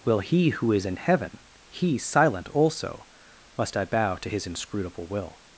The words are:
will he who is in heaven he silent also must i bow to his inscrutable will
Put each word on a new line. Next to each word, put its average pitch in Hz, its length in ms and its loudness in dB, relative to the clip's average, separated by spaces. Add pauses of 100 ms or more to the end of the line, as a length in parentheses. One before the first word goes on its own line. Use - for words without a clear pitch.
will 110 160 2
he 165 300 2
who 113 220 0
is 98 140 2
in 92 120 -4
heaven 160 420 0 (340)
he 170 240 0
silent 113 520 2
also 151 560 0 (520)
must 110 200 -2
i 98 80 0
bow 104 300 0
to - 140 -10
his 101 200 -4
inscrutable 87 600 -6
will 92 340 -6 (160)